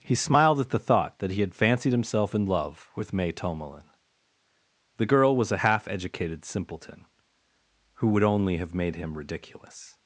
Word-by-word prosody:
He 125 - 0
smiled 150 +4 +5
at 135 - -2
the - - 0
thought - - +1
that 95 - -4
he 100 +2 -2
had 95 -4 -2
fancied 125 +5 +2
himself 110 -3 0
in 105 -1 +1
love 95 -2 -4
with - - -7
May 90 -3 -2
Tomalin. 75 -4 -9 1.1
The 115 - 0
girl 135 +2 +5
was 115 -4 0
a - - +1
half 110 -1 +2
educated 90 -4 -6
simpleton, - - -10 0.9
who 115 - 0
would 105 -1 +3
only 100 -4 +2
have 85 0 -8
made 85 -2 -2
him 80 -2 -9
ridiculous. 75 -1 -13
100 Hz, 175 wpm, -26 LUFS, 85-115 Hz, 1.1 s, smiled